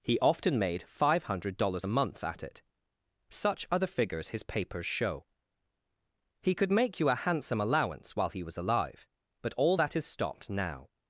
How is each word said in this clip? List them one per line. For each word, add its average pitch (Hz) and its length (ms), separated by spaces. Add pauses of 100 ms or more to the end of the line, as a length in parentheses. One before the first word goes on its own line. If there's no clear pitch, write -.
He 120 180
often 151 380
made 92 260
five 156 420
hundred 95 320
dollars 92 280
a 98 40
month 113 360
at 82 200
it. - 200 (640)
Such - 420
are 185 80
the 185 80
figures 85 420
his - 140
papers 90 440
show. 85 380 (1160)
He 185 140
could 190 160
make 208 300
you 147 80
a 123 60
handsome 131 460
allowance 107 540
while 92 140
he 92 140
was 82 140
alive, 90 500 (360)
but 117 120
all 170 220
that 160 220
is 156 80
stopped - 460
now!" 87 380 (220)